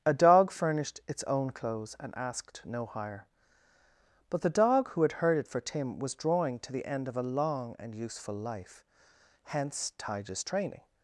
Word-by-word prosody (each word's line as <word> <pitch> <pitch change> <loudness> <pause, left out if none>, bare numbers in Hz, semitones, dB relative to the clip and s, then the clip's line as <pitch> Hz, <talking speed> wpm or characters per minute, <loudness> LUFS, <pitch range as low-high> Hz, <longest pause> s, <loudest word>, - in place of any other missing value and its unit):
A 155 - +5
dog 175 +5 +10
furnished 155 -6 -1
its 150 - -5
own 135 -1 0
clothes 110 -2 -6
and - - -10
asked 125 -1 -7
no 120 0 -5
hire. 105 -2 -9 1.0
But 175 - -1
the 180 - +3
dog 245 +9 +5
who 165 - +1
had 155 - +5
herded 165 -4 +2
for 125 - -3
Tim 135 0 -5
was 135 -1 -4
drawing 160 -7 +1
to 130 - -11
the 130 - -5
end 135 -2 -4
of 125 - -9
a - - +1
long 130 -1 -2
and 115 -1 -12
useful 110 -2 -8
life; 105 -3 -9 0.6
hence 145 -1 -3
Tige's 100 -3 -5
training. 190 -2 -3
135 Hz, 175 wpm, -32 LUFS, 115-155 Hz, 1.0 s, dog